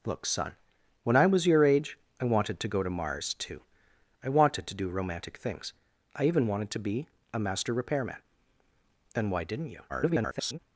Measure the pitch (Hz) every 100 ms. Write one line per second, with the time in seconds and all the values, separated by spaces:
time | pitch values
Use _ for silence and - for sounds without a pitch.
0 | 104 82 - - 78 - _ _ _ _
1 | 120 123 175 190 170 156 147 143 147 -
2 | _ _ 123 110 - 92 - 101 92 87
3 | 78 71 - - - 73 _ _ _ _
4 | _ _ 131 143 147 - 90 98 95 92
5 | 92 85 - - 123 87 - - _ _
6 | _ - 139 170 113 101 104 113 104 107
7 | 156 _ _ 113 101 95 - 117 127 143
8 | 113 - _ _ _ _ _ _ _ _
9 | _ - 107 90 80 113 160 80 - 65
10 | 165 160 110 - - 160 _